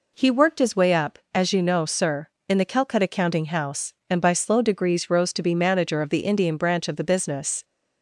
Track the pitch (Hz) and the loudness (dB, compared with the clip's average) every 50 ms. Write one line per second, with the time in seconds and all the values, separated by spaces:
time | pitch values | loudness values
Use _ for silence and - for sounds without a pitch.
0 | _ _ _ - - 262 247 247 294 330 _ - 262 220 - 190 180 180 175 165 | _ _ _ 2 2 2 6 4 4 4 _ 0 -2 0 2 2 2 4 4 2
1 | 151 - _ - _ _ - 190 185 - 202 190 175 175 180 175 160 156 - - | 0 -2 _ -14 _ _ -2 -2 0 0 0 0 0 2 0 0 -2 -2 -2 -2
2 | 190 160 147 143 160 _ _ _ _ - 190 190 185 - - 254 269 - - 208 | -2 -2 -2 -4 -8 _ _ _ _ -2 0 0 0 0 0 -2 -2 0 0 0
3 | 196 175 - - 180 175 170 165 156 147 175 165 147 139 147 - - - _ _ | 0 0 0 -2 -2 0 0 -2 -2 -2 -4 -4 -4 -4 -6 -8 -8 -10 _ _
4 | _ _ 180 175 170 175 175 - - - 214 240 233 220 196 - 185 180 175 175 | _ _ -2 2 2 2 2 0 0 0 0 2 2 0 0 0 0 0 0 -2
5 | - - 180 175 180 175 - - 165 175 170 170 175 185 190 185 170 - 160 151 | 0 0 0 0 0 0 -4 -2 -2 0 0 2 2 2 2 0 0 0 -2 -4
6 | 151 151 165 160 - 190 208 202 185 165 156 151 170 175 175 170 - - 151 156 | -2 -2 -2 -2 0 0 0 2 0 0 0 -2 -2 -2 -2 -2 -2 -6 -6 -4
7 | 160 156 180 185 - - 147 139 139 - - - - _ _ _ _ _ _ _ | 0 0 0 0 0 -4 -6 -6 -6 -6 -8 -8 -10 _ _ _ _ _ _ _